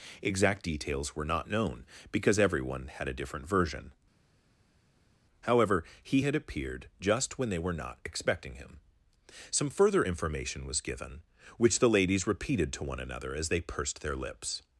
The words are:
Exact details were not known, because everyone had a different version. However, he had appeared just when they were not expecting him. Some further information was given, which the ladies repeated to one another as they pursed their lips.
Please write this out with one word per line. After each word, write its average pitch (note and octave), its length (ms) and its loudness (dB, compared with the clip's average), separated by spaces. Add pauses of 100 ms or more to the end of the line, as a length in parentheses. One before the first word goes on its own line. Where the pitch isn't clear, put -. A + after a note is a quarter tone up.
(200)
Exact G2 420 2
details C#2+ 540 -4
were D2+ 100 -4
not D#2+ 240 0
known, F2+ 360 -2 (260)
because G#2 280 4
everyone C2 480 0
had - 200 -8
a C2+ 60 -4
different C#2 340 -10
version. E2+ 460 0 (1500)
However, G#2 420 4 (180)
he C3+ 200 2
had C#3+ 140 0
appeared C2 540 -6 (100)
just G#2 380 0
when B2+ 120 -2
they F2 80 0
were E2+ 160 -2
not B1 300 -8
expecting D#2+ 520 -4
him. - 240 -18 (720)
Some D3 180 0
further G3 340 4
information D2 640 -4
was C2+ 140 -4
given, C2+ 420 -8 (360)
which A#2 220 6
the B2 100 8
ladies F#2+ 380 4
repeated G2 460 0
to - 100 -8
one C2 160 -6
another B1+ 340 -8
as D#2+ 160 -4
they F2 100 2
pursed - 420 -6
their D2 140 -4
lips. - 460 -8 (180)